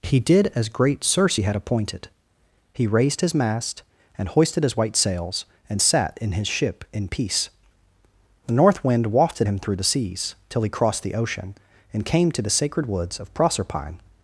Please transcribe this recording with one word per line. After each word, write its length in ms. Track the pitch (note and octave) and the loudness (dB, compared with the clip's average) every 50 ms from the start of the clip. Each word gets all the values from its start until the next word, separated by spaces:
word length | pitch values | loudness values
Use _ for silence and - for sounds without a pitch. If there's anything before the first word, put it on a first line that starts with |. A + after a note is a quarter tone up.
| - | 0
He 160 | - C#3+ B2+ | 2 2 2
did 320 | A2+ - E3 G3 G3 - - | 4 6 4 4 4 2 0
as 140 | B2 A2+ G#2+ | -2 -4 -2
great 340 | - - B2+ C#3 D3 - - | 0 0 2 2 0 0 -2
Circe 340 | - - F#3 G3 F3+ - | 0 2 2 2 2 2
had 220 | - G2 G#2 G#2 | 0 0 0 -2
appointed. 520 | G#2 - - B2+ A2+ G#2+ - - F2 - - _ _ _ _ _ _ _ _ _ _ _ _ | -2 -2 -2 -2 -2 -2 -4 -8 -12 -14 -18 _ _ _ _ _ _ _ _ _ _ _ _
He 140 | _ - B2 | _ -2 0
raised 340 | G2+ G#2+ A2 B2+ C#3+ - - | 2 4 4 4 2 2 0
his 140 | F3+ F3 D#3+ | -2 0 2
mast, 480 | D3+ B2+ G#2+ A2 A2+ - - - - _ _ _ _ _ _ _ | 2 2 2 0 -2 -4 -8 -10 -12 _ _ _ _ _ _ _
and 120 | - G2+ F2 | -6 -6 2
hoisted 340 | - D3+ E3 - - F3 | 4 4 4 4 2 0
his 140 | D3+ B2+ G#2 | 0 0 2
white 200 | A#2 A2+ A2 - | 0 -2 0 0
sails, 480 | - - G#2 F#2 F2 E2+ F2+ F#2 - - _ _ _ _ _ | 0 0 0 -2 -2 -6 -6 -8 -10 -10 _ _ _ _ _
and 140 | A2 G2 | -2 0
sat 360 | - - - D3 G2 D#2 - - | 2 2 2 2 0 0 -4 -6
in 120 | A#2 G#2+ E2+ | -4 -2 -2
his 140 | G2 G#2 | -2 -2
ship 380 | - - - D3+ A2 - _ - _ - | -2 -2 -2 -2 -2 -2 _ -16 _ -6
in 140 | A2 G2+ | -6 -6
peace. 420 | F2+ - - B2 F#2 - - - - _ _ _ _ _ _ _ _ _ _ _ _ _ _ _ _ _ _ _ | -4 -4 -4 -4 -2 -2 -4 -6 -6 _ _ _ _ _ _ _ _ _ _ _ _ _ _ _ _ _ _ _
The 80 | - A#2 | 0 4
north 300 | B2+ D#3+ G3+ F3+ - - | 6 6 6 6 4 0
wind 240 | C3 B2 A#2 A2+ | 2 2 2 2
wafted 400 | G#2+ G#2 B2+ E3 E3 - - A#2 | 2 4 4 2 2 2 0 0
him 140 | G#2 G2+ F#2+ | 0 0 -2
through 180 | - G#2+ G2 | -2 -4 -4
the 60 | F2+ F#2+ | -2 -2
seas, 520 | - - C#3+ A#2 F2+ F2+ - - - - _ _ _ | -2 -2 -2 -4 -4 -6 -8 -10 -10 -10 _ _ _
till 120 | - B2 | -4 -2
he 80 | A2 G#2 | -2 -2
crossed 340 | - - A#2+ A2 G#2 - - | 0 2 2 2 0 -2 -6
the 120 | G2 - | -4 -2
ocean, 420 | A2 A2+ - - - F#2 G2 G2+ - _ _ _ _ _ _ - | -2 -2 -4 -4 -8 -10 -12 -14 -16 _ _ _ _ _ _ -6
and 120 | A2 G2+ | -4 -2
came 260 | - - E3 F3 E3+ - | 2 2 4 4 4 2
to 80 | - | -2
the 80 | G#2 - | -2 -2
sacred 360 | - - D3 D3 - E3+ D3 | 0 0 -2 -2 -2 -4 -2
woods 340 | A#2 G2 F2+ E2+ F2 - - | -2 -2 -2 -2 -4 -6 -12
of 140 | - - - | -14 -12 0
Proserpine. 680 | - E3 E3+ - - F#2+ - - D#2 C#2 D2+ E2 - _ - - _ | 2 2 2 2 0 -4 -4 -6 -8 -8 -8 -12 -14 _ -20 -20 _